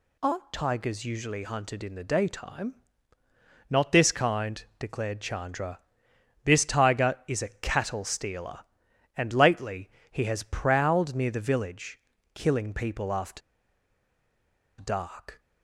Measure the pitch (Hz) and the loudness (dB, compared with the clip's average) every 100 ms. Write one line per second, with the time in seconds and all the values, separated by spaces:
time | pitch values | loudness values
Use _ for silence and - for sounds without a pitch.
0 | _ _ 277 349 - - 143 123 123 104 | _ _ -2 -2 -6 -4 -2 0 -4 -6
1 | 120 113 117 104 98 110 104 107 101 92 | -6 -6 -6 -8 -6 -8 -8 -10 -8 -10
2 | 90 156 196 - - 147 214 - _ _ | -2 0 0 -4 -14 -8 -8 -10 _ _
3 | _ _ _ _ _ - _ 131 143 170 | _ _ _ _ _ -20 _ 2 6 6
4 | 160 - 123 107 107 107 - _ 110 - | 6 2 0 0 -2 -6 -14 _ -10 -6
5 | 110 104 - 98 90 90 92 87 _ _ | -6 -6 -6 -6 -6 -8 -8 -10 _ _
6 | _ _ _ _ 143 151 - 143 131 127 | _ _ _ _ 4 4 4 6 6 6
7 | 127 - - 120 107 _ - 143 - 110 | 2 0 -6 -6 -6 _ 0 0 0 -6
8 | 98 - 104 90 85 - - _ _ _ | -6 -6 -6 -6 -10 -12 -20 _ _ _
9 | _ - 117 120 147 165 123 95 98 _ | _ -6 -2 6 6 6 -6 -10 -12 _
10 | _ - 110 107 - - 135 135 147 175 | _ -4 -2 -2 -4 -2 2 4 4 2
11 | 160 131 127 113 110 131 95 90 - - | 0 -2 -2 -2 0 0 -2 -10 -16 -18
12 | _ _ _ - 160 131 107 101 113 107 | _ _ _ -2 0 0 -2 -4 -6 -4
13 | 98 98 92 - _ _ _ _ _ _ | -4 -4 -4 -14 _ _ _ _ _ _
14 | _ _ _ _ _ _ _ - 95 98 | _ _ _ _ _ _ _ -14 -4 -2
15 | 87 - - - _ _ | -4 -12 -18 -20 _ _